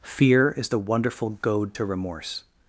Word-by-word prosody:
Fear 130 0 +5
is - - -3
the 120 - 0
wonderful 115 +2 -2
goad 105 -1 -2
to 110 - -4
remorse. 95 -4 -6
110 Hz, 155 wpm, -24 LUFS, 100-125 Hz, -, Fear